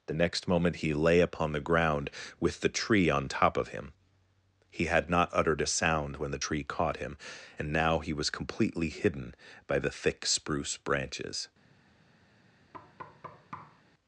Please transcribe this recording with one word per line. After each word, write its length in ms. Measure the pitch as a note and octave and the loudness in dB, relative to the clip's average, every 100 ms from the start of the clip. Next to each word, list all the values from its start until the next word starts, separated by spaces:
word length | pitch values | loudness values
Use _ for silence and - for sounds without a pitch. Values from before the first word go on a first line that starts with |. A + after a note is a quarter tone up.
| - | -4
The 60 | |
next 340 | D2+ E2+ - - | 0 0 0 0
moment 300 | F2 F2 D#2 | 2 2 0
he 160 | D#2 | -2
lay 260 | D2 D#2+ E2+ | 2 4 6
upon 320 | E2+ - D#2 | 4 0 -2
the 80 | D2 | -2
ground 500 | D2+ E2 E2 D2 D2 - - - | 0 2 2 0 -4 -10 -16 -2
with 220 | F2 - | -2 0
the 80 | - | -2
tree 400 | - - G#2+ E2 | -2 2 4 6
on 180 | C#2+ C2+ | 2 -2
top 300 | - E2+ - | 2 2 2
of 120 | B1 | -4
him. 240 | - C#2 - _ _ _ _ _ _ _ | -8 -12 -18 _ _ _ _ _ _ _
He 140 | - | -4
had 240 | E2 E2 D2+ | 2 2 4
not 200 | F2 E2+ | 2 4
uttered 300 | F2+ E2 D2 | 2 2 2
a 60 | D2 | 0
sound 500 | - E2+ D#2+ D2 C#2 | 2 2 2 -2 -4
when 140 | D2 | -6
the 80 | C#2+ | -4
tree 260 | - D#2 | -2 -4
caught 340 | C#2+ - E2 D2 | -4 -2 -2 -2
him 200 | B1 C#2 - - - - | -8 -10 -14 -16 -16 -8
and 140 | D2 | -2
now 280 | D#2+ D#2+ E2 | 2 4 2
he 120 | D2+ | 0
was 180 | D2 D2 | -2 -2
completely 600 | - C#2+ - G#2 E2+ D#2+ | -4 -8 0 0 0 -4
hidden 460 | - G#2 C2 A#1+ - - - - | 0 0 0 -10 -14 -20 -20 -2
by 120 | C#2 | 0
the 120 | C2+ | 0
thick 340 | - D#2 - | 0 -2 0
spruce 520 | - - - D2 C#2+ - | -2 -2 -2 -4 -4 -8
branches. 720 | - C#2+ C2 - G1+ - - _ _ _ _ _ _ _ _ _ _ _ _ - - _ - - - - _ - - _ _ _ | -2 -2 -2 -8 -8 -8 -10 _ _ _ _ _ _ _ _ _ _ _ _ -18 -18 _ -20 -18 -20 -20 _ -16 -16 _ _ _